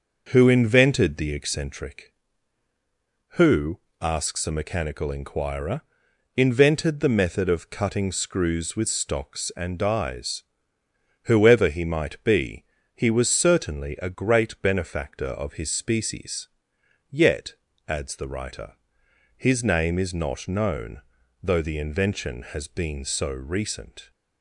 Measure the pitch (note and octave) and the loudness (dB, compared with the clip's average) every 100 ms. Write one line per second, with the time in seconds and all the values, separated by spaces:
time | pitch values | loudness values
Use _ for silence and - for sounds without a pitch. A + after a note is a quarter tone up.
0 | _ _ - B2+ B2+ B2 A2+ B2+ C3+ C3 | _ _ 4 6 8 6 6 6 6 4
1 | F2 C#2+ D2+ C#2+ - - C#2 - - - | 0 0 -6 -6 -6 -8 -8 -10 -14 -16
2 | - _ _ _ _ _ _ _ _ _ | -20 _ _ _ _ _ _ _ _ _
3 | _ _ _ - E3 F2 D2 F2+ _ _ | _ _ _ 4 6 6 0 -6 _ _
4 | E2 D#2+ - - - D#2 - F2 D2+ D2 | -2 -2 -4 -6 -4 -4 -4 -4 -4 -4
5 | D2 C#2+ C#2 D#2 C#2+ C#2 D2 C#3 _ _ | -6 -6 -6 -4 -4 -4 -4 -6 _ _
6 | _ _ _ - C3 A#2+ C#3+ D3+ E3 D3 | _ _ _ 2 2 6 6 4 -2 0
7 | D3 G#2+ F2+ - F#2 E2+ - - G2+ G#2 | 2 2 2 0 0 0 -2 -6 -4 -2
8 | G2 - - G2 E2+ E2 D#2+ - A2+ - | -4 -4 -6 -2 0 0 -4 -4 -4 -4
9 | - C#2+ C#2 - - - F2 F2 G2+ A2+ | -4 -6 -6 -10 -10 -8 -8 -4 -2 -2
10 | C#2+ B1+ - - _ _ _ _ _ _ | -4 -8 -10 -12 _ _ _ _ _ _
11 | _ _ - A2 A2 A#2 F#2 E2 E2 D#2+ | _ _ 2 6 8 8 4 0 -4 -2
12 | D2+ - - G2 B1 G#1+ _ _ _ - | -4 -4 0 2 0 -12 _ _ _ -2
13 | A#2 A2+ A#2+ - F3 E3+ - D2 C#2+ - | 0 2 0 2 2 2 0 -8 -8 -8
14 | F#2 F2+ G2 A#2 A2+ - G2 F#2+ - - | -10 -6 2 2 2 -2 -2 -2 -4 -8
15 | C#2+ - C2 A#1+ D2 - D2+ - - A2+ | -8 -8 -8 -6 -8 -8 -6 -6 -2 -4
16 | - - - - - _ _ _ _ _ | -4 -10 -12 -12 -14 _ _ _ _ _
17 | _ C#3 D#3 C2+ - _ _ _ - D2+ | _ 4 4 4 -8 _ _ _ -6 -6
18 | C#2 - C#2 C2+ B1+ - G1+ _ _ _ | -6 -10 -10 -8 -10 -12 -14 _ _ _
19 | _ _ _ _ B2+ B2+ A#2 E2+ E2 F2 | _ _ _ _ 0 2 2 2 0 -2
20 | F#2+ F2 D2+ B1 - F#2+ G#2+ C#2 A1+ B1+ | -2 -4 -6 -6 -6 -2 -2 -4 -8 -16
21 | _ _ _ _ F2+ E2+ D#2+ D2+ D2+ D2+ | _ _ _ _ -2 0 0 -4 -4 0
22 | G2 G2+ - A#1+ - D#2+ - - D#2+ C#2+ | 0 -2 -8 -10 -10 -10 -10 -6 -6 -6
23 | C#2 - D2+ C2 C2+ F#2 G#2+ - G#1 - | -8 -6 -4 -6 -6 -6 -4 -10 -14 -20
24 | - _ _ _ | -20 _ _ _